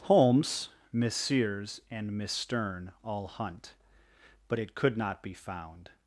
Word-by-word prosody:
Holmes, 150 Hz, -7 st, +7 dB, 0.2 s
Miss 115 Hz, -1 st, +1 dB
Sears 105 Hz, -7 st, +1 dB
and 105 Hz, -2 st, -5 dB
Miss 105 Hz, 0 st, -3 dB
Stern 95 Hz, -6 st, -2 dB
all 105 Hz, -3 st, -5 dB
hunt, 90 Hz, -, -8 dB, 0.7 s
but 120 Hz, -, 0 dB
it 110 Hz, -, -5 dB
could 135 Hz, -5 st, +3 dB
not 100 Hz, -4 st, -2 dB
be 95 Hz, -, -9 dB
found. 85 Hz, -2 st, -11 dB
105 Hz, 140 wpm, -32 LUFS, 95-120 Hz, 0.7 s, Holmes